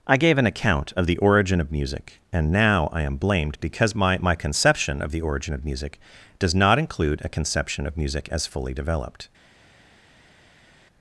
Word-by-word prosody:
"I 135 - +6
gave 160 -1 +5
an 120 - +5
account 90 - -1
of 90 -1 +1
the 85 0 +1
origin 100 -3 +4
of 80 - -8
music, 70 -3 -7
and 80 -3 0
now 105 +1 +4
I 85 -2 -3
am 70 -1 -4
blamed 80 -3 -1
because 100 +5 0
my 95 -3 +2
my 90 0 +1
conception 75 -3 +2
of 75 -1 -6
the 80 - -4
origin 75 -1 -4
of 70 - -9
music 70 -1 -8 0.4
does 95 -2 +1
not 100 +5 +6
include 80 - -2
a - - -6
conception 70 - -3
of 75 +4 -8
music 75 -2 -4
as - - -2
fully 65 -1 -8
developed. 75 0 -6
80 Hz, 180 wpm, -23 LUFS, 75-100 Hz, 0.4 s, I